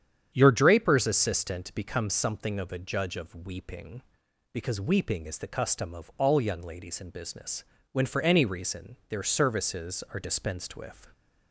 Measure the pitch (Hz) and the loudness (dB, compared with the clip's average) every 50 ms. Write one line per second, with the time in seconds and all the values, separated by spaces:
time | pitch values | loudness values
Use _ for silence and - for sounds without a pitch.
0 | _ _ _ _ _ _ _ 123 131 139 120 104 135 160 202 233 - - 151 127 | _ _ _ _ _ _ _ 8 8 8 10 8 8 8 8 8 6 4 4 4
1 | - 113 101 - - 117 98 - - - 95 90 92 - - 113 104 - - 127 | 4 2 2 2 2 2 2 0 0 -2 -4 -6 -6 -6 -6 -6 -6 -2 -2 -2
2 | 110 101 - - - 113 107 - - 110 104 101 92 92 92 90 90 - - 101 | 0 2 0 0 0 0 -2 -2 -4 -4 -4 -4 -4 -6 -8 -10 -8 -4 -4 -2
3 | 98 92 - 92 82 - - 85 85 92 92 92 - - - 87 85 82 95 131 | -2 -4 -6 -8 -10 -10 -14 -12 -10 -8 -8 -8 -8 -10 -12 -12 -12 -12 -14 -16
4 | - _ _ _ _ _ _ _ _ _ _ 120 - - 113 98 98 127 190 208 | -16 _ _ _ _ _ _ _ _ _ _ -6 -4 -2 -4 -2 0 0 0 0
5 | - - 104 85 82 80 - - - - - - 123 - - - - 85 85 85 | 2 -2 -4 -6 -4 -8 -8 -8 -8 -6 -4 -4 -2 -2 -2 -4 -4 -8 -8 -12
6 | 82 - _ - 135 139 151 147 117 104 90 85 87 85 82 87 87 87 - - | -14 -16 _ 0 2 4 4 4 2 0 -4 -4 -8 -12 -12 -12 -10 -10 -10 -8
7 | 95 87 - 90 82 - - - - - - - - _ _ _ _ _ _ 135 | -10 -10 -10 -10 -10 -8 -10 -10 -8 -8 -8 -8 -8 _ _ _ _ _ _ -2
8 | 131 - - 139 147 170 180 175 135 98 92 87 92 - - 87 85 107 120 _ | -2 0 -2 0 2 4 6 6 4 2 0 -4 -4 -4 -6 -6 -10 -16 -20 _
9 | _ _ 110 101 95 - - - 147 131 110 101 - - - 90 82 90 95 - | _ _ -8 -4 -2 -2 2 2 2 2 2 0 -2 -2 -4 -4 -6 -6 -6 -8
10 | - - - 98 - 87 - - - 107 90 87 - - - - - - - - | -8 -8 -10 -8 -2 -2 -2 -2 0 -4 -4 -4 -8 -10 -10 -12 -12 -14 -16 -18
11 | - - - _ _ _ _ _ _ _ | -20 -20 -20 _ _ _ _ _ _ _